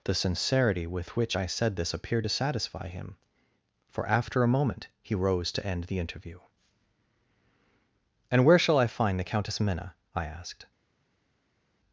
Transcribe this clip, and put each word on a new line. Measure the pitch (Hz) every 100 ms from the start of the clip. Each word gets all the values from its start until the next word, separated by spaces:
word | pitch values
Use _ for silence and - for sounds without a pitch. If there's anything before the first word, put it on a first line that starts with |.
The | -
sincerity | 95 92 87 - 131 120 90 85
with | 90 85
which | - 117
I | 92
said | 92 - 117
this | 92 85
appeared | - - 117
to | 104
satisfy | - 135 123 - 90 90
him; | 90 101 - _ _ _ _ _ _ _
for | - -
after | 110 - 127
a | 120
moment | 131 139 85 - _
he | -
rose | 101 95 90 87
to | - 101
end | 90
the | 90 95
interview. | 85 85 85 82 _ _ _ _ _ _ _ _ _ _ _ _ _ _ _ _ _ _ _
"And | 127
where | 131 175
shall | - 147
I |
find | 120 - 107 92
the |
Countess | 90 107 98 -
Minna?" | 104 85 87 - _
I | 87
asked. | 76 76 85 - - _ _ _ _ _ _ _ _ _ _ _ _